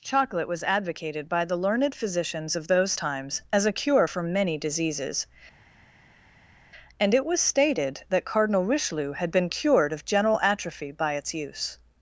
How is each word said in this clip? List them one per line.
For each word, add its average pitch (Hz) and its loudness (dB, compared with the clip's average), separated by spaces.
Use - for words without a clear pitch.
Chocolate 262 0
was 165 -6
advocated 160 -4
by 170 0
the 175 -2
learned 226 0
physicians 170 -4
of 160 -6
those 185 2
times 139 -6
as 202 2
a 208 2
cure 247 4
for 175 -4
many 170 0
diseases, 156 -4
and 202 4
it 262 4
was 339 0
stated 196 2
that 185 2
Cardinal 208 2
Richelieu 165 -2
had 175 -4
been 180 2
cured 175 4
of 151 -8
general 214 2
atrophy 175 -2
by 151 -2
its 147 -6
use. 147 -8